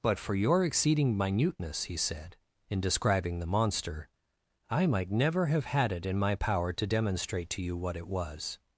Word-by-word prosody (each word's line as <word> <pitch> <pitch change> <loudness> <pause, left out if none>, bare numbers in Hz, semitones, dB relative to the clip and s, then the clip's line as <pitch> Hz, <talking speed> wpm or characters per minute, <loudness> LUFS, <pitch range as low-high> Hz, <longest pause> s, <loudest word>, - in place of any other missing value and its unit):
"But - - +2
for - - -4
your 165 - +4
exceeding 150 -6 +3
minuteness," 95 - 0
he - - -7
said, 80 +3 -2 0.4
"in 100 -2 -1
describing 95 -1 +1
the 85 - -5
monster, 90 -6 -1 0.6
I 170 +11 +2
might 95 - 0
never 155 - +2
have 155 -1 +1
had 140 -6 +1
it 90 +1 -5
in 95 +1 -1
my 100 +1 +2
power 90 -1 -1
to 105 +4 -2
demonstrate 95 -5 -1
to 95 - -3
you 90 0 -4
what 90 -1 -4
it 85 0 -9
was. 85 -6 -5
95 Hz, 185 wpm, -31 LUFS, 85-115 Hz, 0.6 s, your